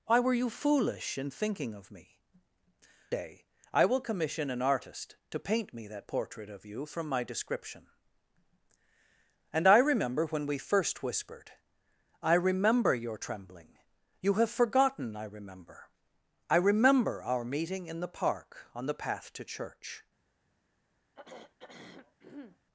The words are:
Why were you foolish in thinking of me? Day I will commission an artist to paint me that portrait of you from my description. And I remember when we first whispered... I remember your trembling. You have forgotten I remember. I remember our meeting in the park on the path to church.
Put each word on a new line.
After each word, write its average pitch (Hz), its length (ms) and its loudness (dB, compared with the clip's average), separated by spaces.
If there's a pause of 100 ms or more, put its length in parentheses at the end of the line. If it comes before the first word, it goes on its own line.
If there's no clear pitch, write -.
Why 240 140 6
were 247 140 2
you 247 160 0
foolish 214 680 0
in 139 140 -4
thinking 160 420 -4
of 101 180 -14
me? - 280 -20 (880)
Day 87 360 -6 (280)
I 160 120 6
will 240 140 2
commission 170 500 -2
an 123 120 -4
artist 127 560 -2 (140)
to 156 80 -4
paint 220 340 -4
me 113 140 -12
that 101 200 -10
portrait 110 420 -4
of 101 160 -14
you 110 200 -6
from 156 240 -6
my 127 140 -2
description. - 640 -8 (1600)
And 170 160 4
I 202 120 10
remember 165 480 2
when 147 200 -2
we 143 100 -2
first - 460 0
whispered... - 480 -6 (720)
I 160 100 6
remember 185 640 4
your 113 240 -4
trembling. 95 580 -10 (420)
You 190 160 2
have 220 140 4
forgotten 240 680 2
I 107 100 -6
remember. 98 680 -12 (580)
I 151 60 4
remember 202 680 4
our 120 240 -2
meeting 160 400 -4
in 165 140 -6
the 175 80 -4
park 143 680 -4
on 127 140 -6
the 147 80 0
path - 380 -6
to - 120 -10
church. - 600 -10 (2750)